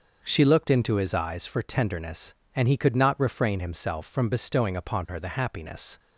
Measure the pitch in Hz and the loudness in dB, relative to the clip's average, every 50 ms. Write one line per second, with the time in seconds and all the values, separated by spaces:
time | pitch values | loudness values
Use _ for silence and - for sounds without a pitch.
0 | _ _ _ _ _ - - - 147 135 156 160 - - 135 123 113 - 110 101 | _ _ _ _ _ -2 2 4 6 6 6 4 4 4 2 2 4 2 0 0
1 | 95 90 - 87 82 82 82 85 - - - 120 110 - - - 120 98 92 85 | 0 0 0 -2 -2 -4 -6 -8 -8 -4 -4 -6 -4 -2 0 0 0 0 -2 -4
2 | 82 80 - - - - - _ _ _ _ 139 123 120 143 - - 139 110 127 | -6 -8 -6 -6 -6 -8 -8 _ _ _ _ 0 2 2 2 4 2 2 4 4
3 | 135 139 147 - 135 120 - - 131 110 101 95 90 85 85 - - - 82 78 | 2 2 2 2 -2 -2 0 0 0 0 0 -2 -4 -4 -4 -4 -4 -4 -4 -6
4 | 78 - - 135 123 107 113 117 - - - 135 117 101 90 90 - - 123 98 | -8 -6 -2 -2 0 0 0 -2 -2 0 0 0 0 2 -2 -4 -4 -2 -4 -4
5 | 87 - 90 82 85 87 - 131 127 117 - 85 80 92 - - - - - - | -4 -4 -6 -8 -6 -6 -4 -4 -4 -4 -6 -10 -12 -10 -8 -6 -6 -6 -6 -8
6 | _ _ _ | _ _ _